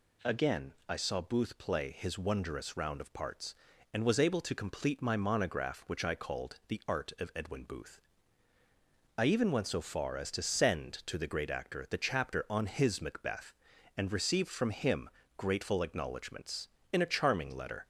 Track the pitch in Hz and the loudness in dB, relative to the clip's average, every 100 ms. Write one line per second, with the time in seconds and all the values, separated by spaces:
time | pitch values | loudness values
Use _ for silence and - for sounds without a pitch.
0 | _ _ 127 113 151 87 67 - - 82 | _ _ -2 2 2 2 -4 -14 -6 -2
1 | - 98 85 120 113 - - 82 69 - | 0 0 2 0 0 -4 0 0 0 -4
2 | 92 90 95 104 87 71 - - 76 71 | -4 0 2 2 0 -4 -4 -4 -2 -4
3 | 71 - 71 - - - - - _ 110 | -8 -6 -6 -6 -12 -12 -20 -20 _ 2
4 | 117 113 165 175 - 127 101 - 143 143 | 4 6 6 4 -2 -4 -4 0 0 0
5 | 123 107 101 110 92 71 65 - - 85 | 0 2 4 2 2 0 -4 -6 -8 -2
6 | 85 82 - 65 65 - - 110 - 82 | -2 -2 -4 -4 -6 -12 -6 -4 0 -2
7 | - - 87 85 73 67 65 62 - - | -2 -8 -6 -6 -8 -10 -8 -10 -12 -20
8 | _ _ _ _ _ _ _ _ _ _ | _ _ _ _ _ _ _ _ _ _
9 | _ - 123 226 226 123 98 90 - 80 | _ 2 4 6 4 4 2 -2 -2 -2
10 | 67 65 71 - - - 135 82 67 - | -2 -4 -4 -4 -2 4 4 4 -4 -10
11 | - 87 78 80 73 65 - 69 - - | -6 -4 -2 -2 -2 -4 -6 -10 -4 -2
12 | - 131 127 80 - 107 104 - 135 95 | 0 0 0 -2 0 0 0 2 2 2
13 | 73 - - - - _ _ - - - | -6 -4 -6 -6 -12 _ _ -20 -12 -4
14 | 95 98 - 185 180 - 120 104 139 80 | -2 0 2 2 0 0 -2 2 2 2
15 | - _ _ - 98 98 - 98 82 87 | -2 _ _ -2 2 2 2 0 2 -2
16 | 67 64 - - - - - _ _ 180 | -4 -4 -8 -12 -8 -10 -10 _ _ 0
17 | 170 - 147 98 69 64 64 58 | 2 4 4 2 0 -6 -8 -8